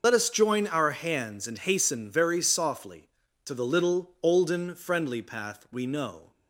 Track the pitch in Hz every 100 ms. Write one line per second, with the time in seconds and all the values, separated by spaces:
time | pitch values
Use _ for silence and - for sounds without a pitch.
0 | 233 240 - - 214 214 208 165 151 135
1 | 165 151 113 101 104 113 - 190 - 123
2 | 104 139 170 175 - - 160 123 98 85
3 | _ _ _ _ - 127 123 170 175 180
4 | 180 _ 165 180 165 175 175 170 - 175
5 | 147 120 - 113 104 104 _ 123 127 147
6 | 123 80 82 _